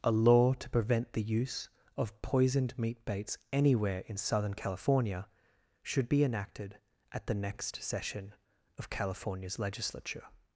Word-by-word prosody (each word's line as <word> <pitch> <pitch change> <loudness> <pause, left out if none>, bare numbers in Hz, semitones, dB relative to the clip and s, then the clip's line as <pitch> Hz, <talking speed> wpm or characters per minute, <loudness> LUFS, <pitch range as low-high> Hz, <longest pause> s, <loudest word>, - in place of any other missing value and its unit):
A 115 - +4
law 120 +3 +8
to 130 - -10
prevent 120 0 +1
the 110 - 0
use 115 +4 -2 0.3
of 110 -1 -3
poisoned 130 -1 +2
meat 115 -1 -3
baits 105 0 -3 0.2
anywhere 115 -10 +3
in 110 - -8
southern 105 0 0
California, 100 0 0 0.6
should 125 -3 0
be 145 0 +5
enacted 105 -4 -3 0.3
at - - -8
the - - +1
next 100 -1 -4
session 100 0 -4 0.4
of - - -9
California's 95 -1 -4
legislature. 100 +4 -4
110 Hz, 135 wpm, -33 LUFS, 100-125 Hz, 0.6 s, law